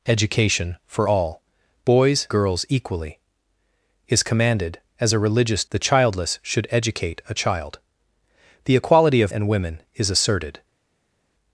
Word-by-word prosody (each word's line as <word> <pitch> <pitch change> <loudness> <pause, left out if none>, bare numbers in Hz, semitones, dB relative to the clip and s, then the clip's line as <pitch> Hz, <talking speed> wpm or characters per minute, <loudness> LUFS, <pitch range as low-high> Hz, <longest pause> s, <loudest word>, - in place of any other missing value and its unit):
Education 105 -6 +1
for 110 -2 -2
all, 95 -6 -1 0.4
boys 130 +3 +4
girls 100 -5 0
equally, 95 - -5 0.9
is - - +4
commanded 115 -7 -1 0.2
as 115 -2 +2
a 110 - +2
religious 110 -2 +1
the 105 - -3
childless 115 - +1
should - - -3
educate 110 -8 -2
a - - -7
child. - - -4 0.8
The 130 - +3
equality 155 -2 +5
of 105 - -1
and 105 -2 -4
women 85 -7 -3
is 110 -4 -1
asserted. 90 -5 0
110 Hz, 125 wpm, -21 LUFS, 90-120 Hz, 0.9 s, equality